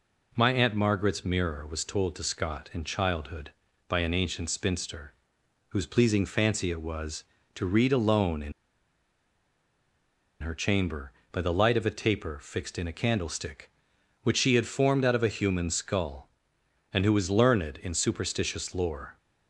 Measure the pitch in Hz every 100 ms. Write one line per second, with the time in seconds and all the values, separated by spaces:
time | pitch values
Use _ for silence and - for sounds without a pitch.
0 | _ _ _ - 120 127 120 104 104 101
1 | 101 - 92 90 87 73 71 80 - 104
2 | 92 - 82 - 82 73 - 85 78 -
3 | 92 82 71 82 71 _ _ _ _ 87
4 | 85 90 87 - 85 - 98 90 - 80
5 | 73 _ _ _ _ _ _ 101 87 -
6 | 120 104 90 - 107 - 90 85 80 80
7 | 78 - - _ _ - 92 104 127 131
8 | 107 107 92 78 73 - _ _ _ _
9 | _ _ _ _ _ _ _ _ _ _
10 | _ _ _ _ 80 78 - 101 90 76
11 | 69 _ _ - 87 87 110 117 101 -
12 | 117 98 85 76 - 92 - - 90 -
13 | 117 113 82 - 80 - - _ _ _
14 | _ _ 120 - 135 120 117 - 135 139
15 | 127 120 110 - 101 92 87 - - 98
16 | 78 69 - _ _ _ _ _ _ 104
17 | 101 104 90 101 123 113 78 71 92 82
18 | - - 95 - 92 87 - 90 87 73
19 | - - _ _